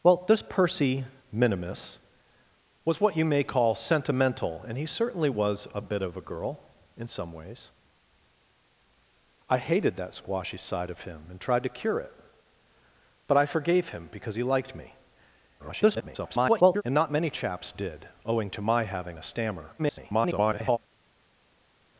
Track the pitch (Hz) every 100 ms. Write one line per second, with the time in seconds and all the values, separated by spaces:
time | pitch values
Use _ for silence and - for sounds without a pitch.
0 | 175 180 - 220 - - 180 - 135 135
1 | 123 - _ 107 123 95 87 90 - -
2 | _ _ _ _ _ _ _ _ - 160
3 | 208 160 160 143 139 131 117 110 - 156
4 | 143 131 131 123 92 82 107 120 156 -
5 | 233 185 151 110 104 101 - 104 95 101
6 | 95 90 - 82 104 147 - _ _ -
7 | 117 - 85 82 85 120 - _ _ _
8 | _ _ _ _ _ _ _ _ _ _
9 | _ _ _ _ _ 127 131 180 147 92
10 | 92 - - 95 90 - - 92 90 87
11 | 92 82 80 92 - 123 127 - 220 165
12 | - - - _ _ _ _ _ _ _
13 | _ _ - 139 143 160 156 180 175 90
14 | 85 104 - 104 123 131 - 90 62 -
15 | _ _ _ _ _ _ - - 214 -
16 | - - 90 120 127 220 180 190 165 143
17 | 156 147 165 - 104 90 - - 95 76
18 | - - - 117 101 - 104 117 107 98
19 | 87 82 - - 110 90 78 - 151 -
20 | - 107 117 87 107 104 117 120 _ _
21 | _ _ _ _ _ _ _ _ _